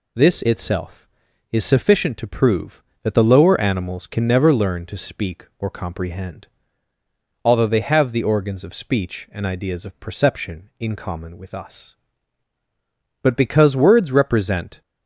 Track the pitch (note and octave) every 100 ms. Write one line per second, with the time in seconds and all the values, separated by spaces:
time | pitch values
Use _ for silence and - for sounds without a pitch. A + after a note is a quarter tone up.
0 | _ A2+ D#3 - A#2 A2+ - F#2+ - -
1 | _ _ _ _ _ A2+ - C3 - G3+
2 | D3+ A2+ G#2 - B2+ F#2 F#2+ _ _ _
3 | A2 A#2 A2+ C3 E3+ F#3+ G2+ F#2+ F2+ F2+
4 | - - A#2 B2 D#3 B2+ G2 F2+ F2 G2
5 | - - G2 F2+ - _ G2 - F2+ F2
6 | F2+ F2 F#2 D2 - _ _ _ _ _
7 | _ _ _ _ A#2 A#2+ A2 A2 - D#3
8 | C3 A#2 G2 G#2+ F#2+ F#2+ F#2 - - A#2+
9 | F2 - - G#2 G2 F#2 F#2+ F2 G2+ _
10 | - - C#3+ - - E2 F#2 _ A2+ G#2
11 | - E2+ E2 F2 F#2 G2+ - - - _
12 | _ _ _ _ _ _ _ _ _ _
13 | _ _ C3 B2 C3 D3+ D3+ C3 D#3+ A#3
14 | D#3+ C3 C#3 A2+ F#2+ F#2 F2 - _ _